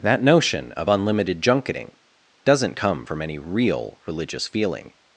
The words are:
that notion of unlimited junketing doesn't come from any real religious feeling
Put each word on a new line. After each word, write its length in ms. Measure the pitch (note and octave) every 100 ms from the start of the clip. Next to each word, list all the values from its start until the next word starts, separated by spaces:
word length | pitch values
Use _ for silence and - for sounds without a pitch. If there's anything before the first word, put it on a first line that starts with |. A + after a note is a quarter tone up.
that 220 | G#2 A#2+
notion 480 | C3 E3 - E2+ B1
of 180 | - F2+
unlimited 540 | G2+ G2+ G#2+ F#2 E2+
junketing 500 | A#2+ C3+ - B1+ - _ _ _ _ _ -
doesn't 300 | C#3 A2 -
come 300 | G#2 D2+
from 160 | A1 D#2
any 200 | D#2 D2+
real 600 | D#2 G2+ A#2+ C#2 G#1+ - -
religious 420 | D#2+ D#2 - -
feeling 460 | A2 G#2 C#2 - _ _